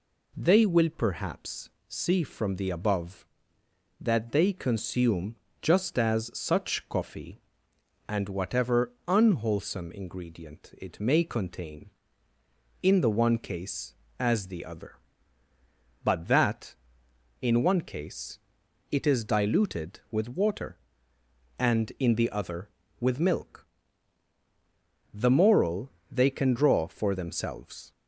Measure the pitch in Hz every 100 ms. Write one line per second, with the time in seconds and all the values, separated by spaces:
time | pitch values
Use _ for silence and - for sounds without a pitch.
0 | _ _ _ - 123 214 214 170 165 -
1 | 107 82 92 71 - - - _ _ -
2 | - 185 151 - 101 92 95 85 104 92
3 | 85 - _ _ _ _ _ _ _ _
4 | 117 117 117 139 190 190 135 113 - 127
5 | 123 92 98 117 _ _ - 185 - -
6 | 113 113 113 - - 190 - - _ 98
7 | 85 - 76 104 _ _ _ _ _ _
8 | - 104 98 98 92 123 120 120 120 _
9 | - 196 226 147 110 101 - 98 85 -
10 | 92 92 85 82 78 76 - - 92 -
11 | 107 160 165 117 92 - 82 76 73 _
12 | _ _ _ _ _ _ _ _ 185 196
13 | 127 104 117 117 - 87 92 - - _
14 | _ - 123 113 95 90 80 85 82 -
15 | _ _ _ _ _ _ _ _ _ _
16 | - 90 90 139 117 - - _ _ _
17 | _ _ _ _ 120 117 147 190 - 78
18 | 80 - - - _ _ _ _ _ 143
19 | 151 127 110 107 104 156 214 85 80 -
20 | _ 107 110 143 208 - - - _ _
21 | _ _ _ _ _ - 123 113 110 -
22 | 123 113 117 104 98 85 104 _ _ _
23 | 123 127 180 131 - - _ _ _ _
24 | _ _ _ _ _ _ _ _ _ _
25 | _ 104 123 135 202 180 87 87 139 _
26 | _ 117 135 - 131 120 143 101 82 -
27 | 104 92 87 - 85 58 - - - _